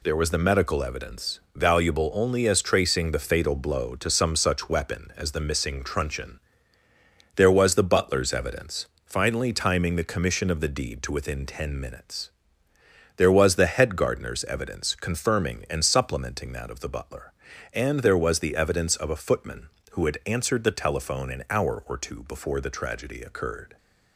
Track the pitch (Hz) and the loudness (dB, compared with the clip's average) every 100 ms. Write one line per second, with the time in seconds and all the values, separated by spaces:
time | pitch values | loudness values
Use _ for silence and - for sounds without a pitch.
0 | 80 78 82 82 87 98 87 73 64 64 | 0 0 2 2 4 4 4 0 -4 -8
1 | - - - - _ - 85 87 85 76 | -12 -10 -10 -10 _ 0 4 4 4 2
2 | 78 101 120 123 113 92 - 98 90 90 | 0 0 -2 0 2 2 2 2 2 0
3 | 82 76 - 85 76 69 71 67 62 64 | 0 -4 0 2 2 -2 -2 -4 -4 -6
4 | 82 - 85 78 78 69 - 78 71 52 | -2 2 2 2 2 0 -2 -2 -2 -8
5 | 50 - 76 78 76 76 - 69 67 - | -10 -10 -8 -4 -2 -2 -4 -6 -6 -4
6 | 78 - - - _ _ _ _ _ _ | -4 -6 -10 -16 _ _ _ _ _ _
7 | _ _ _ - 95 95 95 92 92 92 | _ _ _ 6 8 8 6 4 4 4
8 | - 67 62 64 62 - - - - _ | 2 -2 -2 -4 -6 -10 -10 -10 -12 _
9 | _ 98 107 117 123 107 98 90 85 85 | _ 0 0 2 -2 0 2 2 2 0
10 | 85 82 87 - 95 80 78 67 62 - | -2 0 0 0 0 0 -2 -4 -6 -8
11 | - 69 69 69 67 - 78 69 64 58 | -6 -4 -4 -6 -8 -8 -6 -6 -8 -12
12 | _ - - _ _ _ _ _ _ - | _ -12 -12 _ _ _ _ _ _ -20
13 | - - 92 95 98 92 87 - 127 90 | -20 4 6 8 6 6 2 4 2 4
14 | 62 62 60 60 - 69 58 50 - - | -2 -2 -6 -8 -6 -8 -8 -6 -6 -6
15 | - 80 - 107 73 58 - 82 - 131 | -6 -2 0 0 -2 -6 -8 -2 2 2
16 | - 73 60 62 58 62 58 58 - 58 | 0 -6 -6 -10 -10 -10 -12 -10 -8 -8
17 | - - - _ - - - 113 131 147 | -10 -18 -18 _ -20 -20 -8 -2 0 4
18 | 117 92 82 82 80 73 80 85 82 - | 4 6 4 2 0 0 0 0 0 -2
19 | 78 78 - 117 - 62 - _ - - | -2 -6 0 0 0 -16 -18 _ -10 -2
20 | 80 73 - 117 - 123 113 - - 71 | -2 -2 -6 -4 -2 0 0 0 -2 -2
21 | - 67 65 64 - 107 80 55 - 67 | -4 -6 -6 -8 -4 0 0 -2 -8 -10
22 | - 57 58 60 - 69 67 - 62 55 | -8 -12 -12 -8 -4 -4 -4 -6 -8 -8
23 | 71 - - - 62 55 - - _ _ | -10 -14 -14 -8 -8 -8 -16 -20 _ _
24 | _ | _